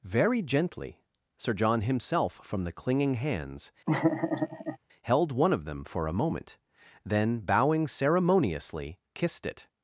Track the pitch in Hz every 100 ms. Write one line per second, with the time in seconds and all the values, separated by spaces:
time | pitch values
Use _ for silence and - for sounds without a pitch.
0 | 98 110 185 247 147 139 175 - 67 -
1 | _ _ _ _ - 104 110 117 107 131
2 | - 165 104 - - 101 87 - - 131
3 | 139 123 147 98 69 69 - _ - 147
4 | 320 - - - 311 - 339 - _ _
5 | - 131 170 120 180 123 76 73 69 90
6 | 80 90 160 87 - - _ _ - -
7 | 92 104 110 117 104 101 139 160 156 -
8 | 139 175 175 190 117 76 - 82 71 90
9 | _ - 170 - - - - _